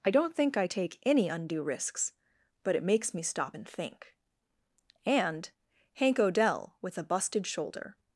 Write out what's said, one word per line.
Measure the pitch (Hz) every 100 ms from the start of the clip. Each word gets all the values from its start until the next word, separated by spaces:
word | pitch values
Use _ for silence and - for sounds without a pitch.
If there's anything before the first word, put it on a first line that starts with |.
I | 202
don't | 254 330
think | 320 285 226
I | 180
take | 202 175 -
any | 247 285 170
undue | 165 160 160
risks, | 147 127 - - - _ _ _ _ _
but | 196 175
it |
makes | 175 220 -
me | 175
stop | 165 - 135
and | - -
think. | - - - - _ _ _ _ _ _ _ _ _
And | - 269 180 160 - _ _ _ _
Hank | - 262 254
Odell | 202 185 220 147 - _
with | 185 180
a |
busted | 160 185 - 214 185
shoulder. | - 147 - - - _